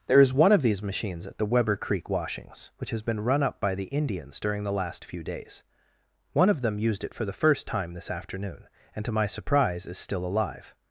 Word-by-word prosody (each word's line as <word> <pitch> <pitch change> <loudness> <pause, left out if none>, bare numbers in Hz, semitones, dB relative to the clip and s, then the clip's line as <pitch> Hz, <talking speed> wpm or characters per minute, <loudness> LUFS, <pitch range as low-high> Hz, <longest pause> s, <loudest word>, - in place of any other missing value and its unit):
There 135 +2 +8
is 135 -2 +8
one 160 +9 +7
of 205 - +7
these 105 -6 +2
machines 95 -3 -4
at - - -13
the 110 - +1
Weber 110 -2 +3
Creek - - -3
washings, - - -5
which - - -6
has 115 - -3
been 110 0 -2
run 130 +7 +2
up 135 - -1
by 100 -3 0
the 95 0 -4
Indians 95 - -3
during 105 0 -2
the 100 - -2
last 95 -3 -3
few - - -8
days. - - -8 0.7
One 185 - +6
of 165 -10 +2
them 110 -4 0
used 110 -2 0
it - - -5
for 115 - -3
the 100 - -4
first 155 -3 +3
time 95 -6 -3
this 90 - -6
afternoon, 95 -1 -7 0.3
and 105 - -5
to - - -2
my 110 -1 +2
surprise 100 - +1
is 90 +1 -6
still 90 -2 -2
alive. 105 +3 -2
105 Hz, 230 wpm, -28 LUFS, 95-125 Hz, 0.7 s, There